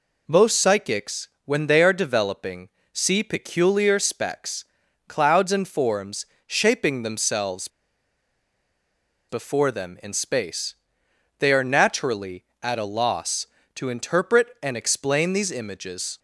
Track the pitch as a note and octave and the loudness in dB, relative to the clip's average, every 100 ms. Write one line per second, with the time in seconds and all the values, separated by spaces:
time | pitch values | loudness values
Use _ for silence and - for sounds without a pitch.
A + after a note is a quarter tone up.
0 | _ _ - E3 A3 - F#3+ G#3 - G#2 | _ _ 2 6 6 4 4 2 2 -4
1 | - - - _ - D3 D3+ D3+ F3+ F#3 | -4 -12 -12 _ -4 -4 4 6 6 4
2 | D#3+ A#2 G2+ F#2+ G2 F2+ F#2 _ _ - | 0 0 0 -4 -8 -10 -16 _ _ -6
3 | - G3 G#3+ D#3 - E3 F3+ G3+ G#3 G3+ | 0 0 0 -6 -4 2 2 4 2 2
4 | - - G2 - - - - _ _ _ | -2 -4 -6 -6 -10 -12 -14 _ _ _
5 | _ - D3 E3+ F#3 G3 F#3 - B2 G2+ | _ 0 4 4 2 -2 -2 -2 0 -2
6 | G2 G2+ - _ _ - G#3+ B3 E3 C3 | -6 -12 -14 _ _ 2 2 2 0 -2
7 | A2+ A2 - A2 G2+ F#2 - _ _ _ | -6 -4 -2 -2 -4 -6 -12 _ _ _
8 | _ _ _ _ _ _ _ _ _ _ | _ _ _ _ _ _ _ _ _ _
9 | _ _ _ A#2 - C#3+ C#3+ G#2+ F2+ F2+ | _ _ _ -10 -4 0 0 0 -10 -12
10 | G#2 G#2 - C3+ F2+ - - - _ _ | -10 -8 -2 -2 -2 -8 -10 -12 _ _
11 | _ _ _ _ C#3+ C3+ B2+ C#3 G#3 - | _ _ _ _ 2 2 2 2 2 0
12 | C#3 G#2+ F#2+ F2+ _ _ A#2+ A#2 G#2 G#2+ | -4 -4 -6 -12 _ _ -6 -4 -4 0
13 | A#2+ F2+ - - - _ _ - C3 A#2+ | 0 -2 -4 -6 -8 _ _ -10 -6 -6
14 | - E3+ F3+ A#3 A#3 - C#3 A#2 - - | -2 -2 2 2 2 -6 -6 -4 -4 -2
15 | C#3 C#3+ E3+ F#3+ G3 B2 G#2+ F#2+ F#2 F2+ | 0 0 0 -2 -4 -6 -8 -10 -10 -8
16 | - - | -10 -10